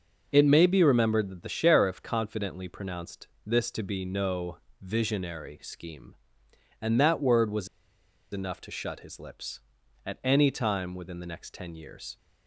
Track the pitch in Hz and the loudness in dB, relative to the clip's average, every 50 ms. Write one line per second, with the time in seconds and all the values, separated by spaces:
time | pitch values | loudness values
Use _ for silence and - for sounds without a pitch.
0 | _ _ _ _ _ _ - 143 147 143 143 156 175 180 180 196 175 147 127 120 | _ _ _ _ _ _ 4 6 6 8 8 8 6 6 6 6 6 6 6 6
1 | 113 110 107 110 104 95 95 87 - - - - - 170 165 131 101 95 90 - | 4 4 2 0 0 -2 -8 -10 -10 -10 -6 2 4 6 6 6 6 4 0 -6
2 | - - - 113 110 - - 107 101 95 71 92 92 90 - - 101 92 90 87 | -6 -2 -2 -2 -2 -2 -4 -4 -4 -4 -4 -6 -10 -10 -8 -8 -6 -6 -6 -6
3 | 85 - - _ - _ _ _ _ 107 113 120 117 - - - 101 92 101 92 | -8 -10 -14 _ -20 _ _ _ _ 0 0 0 0 0 -6 -8 -4 -4 -4 -4
4 | 95 92 92 98 98 95 92 90 90 87 85 _ _ _ - _ 95 92 104 117 | -4 -4 -2 -2 0 0 -2 -2 -4 -6 -8 _ _ _ -20 _ -8 -4 -2 -2
5 | 113 - 110 98 90 87 85 80 73 69 76 - - - - _ - 82 78 69 | 0 0 -2 -4 -4 -6 -8 -8 -10 -12 -14 -14 -16 -16 -14 _ -12 -12 -12 -12
6 | 60 - - _ _ _ _ _ _ _ _ _ _ _ _ _ 110 110 113 120 | -16 -18 -20 _ _ _ _ _ _ _ _ _ _ _ _ _ -2 0 2 4
7 | 143 160 165 - 143 131 120 117 113 107 104 107 92 - _ _ _ _ _ _ | 4 2 2 2 2 4 4 4 4 2 0 -4 -4 -6 _ _ _ _ _ _
8 | _ _ _ _ _ _ 101 98 95 92 87 - - - - - - 92 80 - | _ _ _ _ _ _ -8 -6 -4 -6 -6 -8 -10 -12 -12 -8 -6 -8 -8 -8
9 | - 87 - - 78 71 - _ - - - - _ _ _ _ _ _ _ _ | -12 -16 -14 -12 -14 -14 -12 _ -12 -12 -12 -14 _ _ _ _ _ _ _ _
10 | _ 101 98 _ - 127 135 147 147 139 135 - 127 110 101 95 90 90 90 92 | _ -10 -10 _ 0 2 4 4 4 2 2 0 0 0 0 0 -2 -4 -6 -8
11 | 87 87 87 87 87 87 85 82 - - - - 95 87 82 80 76 64 - - | -8 -8 -8 -8 -6 -8 -10 -10 -12 -18 -12 -12 -10 -10 -10 -12 -14 -14 -14 -14
12 | - - - _ _ _ _ _ _ | -14 -14 -14 _ _ _ _ _ _